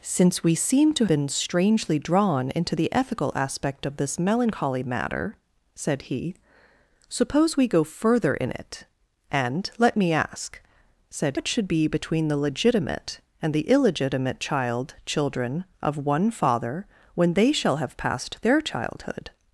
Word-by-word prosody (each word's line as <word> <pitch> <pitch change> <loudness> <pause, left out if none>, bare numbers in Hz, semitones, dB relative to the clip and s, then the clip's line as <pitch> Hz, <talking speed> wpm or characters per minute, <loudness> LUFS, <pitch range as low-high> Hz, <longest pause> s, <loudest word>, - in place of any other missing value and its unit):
"Since 180 -1 +3
we 165 -1 +4
seem 295 - +4
to 240 -5 +3
been 145 -7 +1
strangely 180 - +2
drawn 165 -5 +2
into 170 +2 -2
the 165 -2 0
ethical 235 - -1
aspect 135 +1 -3
of 140 0 -6
this 140 +1 -3
melancholy 185 - 0
matter," 125 - -4 0.4
said - - -3
he, - - -6 0.7
"suppose 295 +6 +2
we 260 -2 +5
go 170 -8 +3
further 220 +10 +1
in - - -3
it; - - -11 0.5
and 140 - -1
let 235 0 +4
me 185 -6 +2
ask, 150 - -3 0.5
said - - -3
it 330 0 -4
should 235 -6 0
be 160 -4 +1
between 160 +1 -2
the 150 - 0
legitimate 145 - 0 0.2
and 160 -2 -1
the 150 +8 -1
illegitimate 140 - +2
child 125 -1 -2
children 140 +1 -2 0.2
of 150 -1 -3
one 170 +10 +2
father 155 - -1 0.3
when 175 -1 +3
they 230 - +5
shall - - +1
have - - -6
passed - - -4
their 255 +7 +5
childhood?" 320 - -7
165 Hz, 150 wpm, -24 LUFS, 140-220 Hz, 0.7 s, we